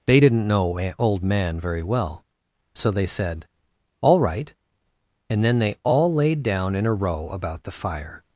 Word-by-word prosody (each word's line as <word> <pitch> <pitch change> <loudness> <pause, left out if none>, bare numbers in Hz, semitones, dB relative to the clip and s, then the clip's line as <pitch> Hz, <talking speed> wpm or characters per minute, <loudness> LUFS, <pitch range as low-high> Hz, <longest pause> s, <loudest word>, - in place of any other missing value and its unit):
"They 130 +2 +8
didn't 115 -7 +6
know 90 -4 +1 0.2
Old 105 -6 0
man 95 -4 -1
very 85 -1 -5
well; 90 -5 -3 0.5
so 115 - +1
they 100 -2 -1
said, 85 -4 -1 0.5
'all - - +7
right,' - - -2 0.8
and 110 0 0
then 120 +1 +3
they 105 -2 0
all 165 +6 +3
laid 150 0 +1
down 95 -4 -1
in 100 +3 -1
a 115 - +2
row 85 -6 -3
about 85 -4 -8
the - - -10
fire. - - -8
100 Hz, 170 wpm, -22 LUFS, 90-115 Hz, 0.8 s, They